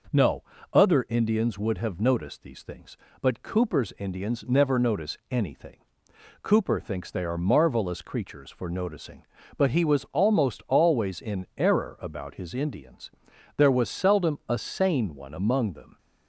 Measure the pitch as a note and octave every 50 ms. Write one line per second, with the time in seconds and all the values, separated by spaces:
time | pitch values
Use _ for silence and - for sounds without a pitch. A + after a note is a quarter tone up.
0 | _ - - C#3 C3 G#2 D2+ C2 _ _ - - - _ - C#3 G3 F#3+ E3 C3+
1 | - _ A#2 A#2+ A#2 G#2+ A2 G#2+ A2+ A#2+ G#2 G2 G#2 A2+ A2 F2+ A2+ A2 F2+ E2+
2 | G#2+ B2+ C3 A2+ D#2 C#2+ - - _ C2+ C2+ - - - E2+ - D2+ - - _
3 | _ _ _ - - C3 B2 - - - - G#3+ B3 - - D3 A#2 - - -
4 | G2+ F#2+ F2 F2+ F#2+ G#2+ A#2+ - - B2+ B2 C3+ C#3+ C3 C3 B2 B2 A#2+ A2 F2+
5 | D#2 D2 - _ _ _ B2+ B2 G#2 D#2+ C2 _ - D2 - _ _ _ _ _
6 | _ _ _ _ - - - _ - - G#3 A3 - - A2+ F2 - - G2+ F2+
7 | F2 - - G2 F2+ E2+ E2+ E2+ F2 F#2+ A#2+ D3 E3 D#3+ A#2+ A#2 G2+ F2+ F2+ -
8 | - - - B2 G2 - - D2 C#2 - - _ F#2 E2+ F2 F#2 F2+ F2 D#2 D2+
9 | - - D2+ C#2+ _ _ _ _ - - - - C#3+ B2+ B2 F3 E3+ D3+ D3 C3+
10 | - _ - C#3+ F#3 G#3+ G#3+ F3+ C#3+ B2 - - - - C3+ C#3+ E3 F3 D3+ A#2+
11 | G#2 F#2+ F#2 - - A2 G#2 F#2 F#2 _ _ - D3+ G3 F#3+ A#2+ D#2+ B1+ - -
12 | - E2 D2+ D2+ C#2+ C#2+ - - F#2 E2+ G2+ B2+ D3 D3+ A#2+ D2+ C2 B1+ - _
13 | - - _ _ _ _ _ - - _ _ - D3 C#3 C3 B2+ A#2 - - -
14 | - F#3+ G#3 G3+ F3 E3 D3+ - _ - A#2 A2+ - - - - F#3+ F#3+ E3+ C3
15 | A2+ F2 D2 C2+ C#2 C2+ D2 E2 G2 A2 B2+ C3+ A#2+ G#2 D#2 C#2+ - - - _
16 | _ _ _ _ _